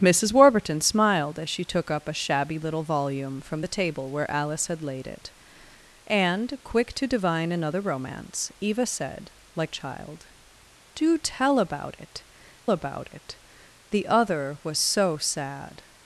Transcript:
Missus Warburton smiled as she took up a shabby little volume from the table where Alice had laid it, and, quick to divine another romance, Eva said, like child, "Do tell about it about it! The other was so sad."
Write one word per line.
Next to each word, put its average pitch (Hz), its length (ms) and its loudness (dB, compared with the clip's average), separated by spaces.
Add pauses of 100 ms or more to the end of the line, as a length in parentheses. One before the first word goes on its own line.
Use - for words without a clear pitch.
Missus 196 320 6
Warburton 226 480 8
smiled 185 560 2
as 160 100 -6
she - 160 -4
took - 280 -2
up 151 180 -2
a 151 40 -6
shabby 151 440 0
little 156 260 -4
volume 139 560 -2
from 156 220 -6
the 170 80 -4
table 147 440 -2
where 147 200 -2
Alice 147 360 -2
had 165 140 -4
laid 135 260 -6
it, - 260 -14 (720)
and, 208 560 2
quick - 300 0
to - 140 -2
divine 175 440 0
another 170 300 0
romance, - 680 -6 (100)
Eva 214 260 0
said, - 420 -8 (280)
like 160 160 -2
child, - 600 -12 (680)
"Do 320 240 2
tell 277 400 2
about 147 400 -2
it - 240 -16 (480)
about 143 420 -2
it! - 240 -18 (560)
The 208 140 0
other 151 600 0
was 156 120 -4
so 190 380 2
sad." 139 680 -6 (220)